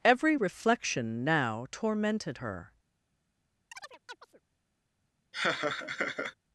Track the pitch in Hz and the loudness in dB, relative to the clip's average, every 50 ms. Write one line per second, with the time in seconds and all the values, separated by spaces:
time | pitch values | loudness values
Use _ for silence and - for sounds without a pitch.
0 | _ 214 254 247 - 311 311 277 208 175 - - - 220 240 - - - - 143 | _ 6 6 6 4 2 2 2 0 -2 -2 0 2 2 2 2 0 -4 -2 -2
1 | 117 113 113 117 123 151 165 156 131 113 110 110 123 - - - - 214 214 214 | -2 -2 -2 -2 2 4 4 4 4 0 -2 -4 -6 -10 -8 -4 -2 -2 0 0
2 | 214 214 214 214 - 165 123 - 127 110 98 87 87 - _ _ _ _ _ _ | 0 0 -2 -2 -4 -8 -8 -6 -6 -6 -6 -8 -10 -14 _ _ _ _ _ _
3 | _ _ _ _ _ _ _ _ _ _ _ _ _ _ 906 807 784 571 508 277 | _ _ _ _ _ _ _ _ _ _ _ _ _ _ -18 -18 -18 -18 -20 -20
4 | _ - 466 _ - _ - 220 _ _ _ _ _ _ _ _ _ _ _ _ | _ -20 -18 _ -20 _ -20 -20 _ _ _ _ _ _ _ _ _ _ _ _
5 | _ _ _ _ _ _ - - - 175 151 - - 147 - - - - - - | _ _ _ _ _ _ -8 0 0 0 0 0 -2 -4 -4 -4 -8 -8 -4 -4
6 | - - - - 139 - - _ _ _ | -4 -4 -2 -6 -6 -6 -10 _ _ _